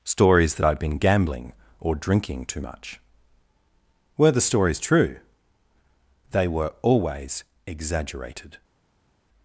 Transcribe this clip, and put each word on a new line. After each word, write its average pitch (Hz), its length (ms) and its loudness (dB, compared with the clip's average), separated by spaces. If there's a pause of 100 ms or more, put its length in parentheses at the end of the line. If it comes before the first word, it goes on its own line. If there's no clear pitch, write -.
"Stories 90 520 4
that - 100 -2
I'd 76 160 2
been 76 180 -4
gambling 78 580 0 (260)
or 82 160 -4
drinking 76 500 -2
too - 160 -10
much." - 400 -14 (1160)
"Were 151 140 6
the 123 100 2
stories 92 360 2
true?" 113 420 2 (1120)
"They 92 180 0
were 78 320 -4
always 80 640 -2 (200)
exaggerated." 76 920 -8 (880)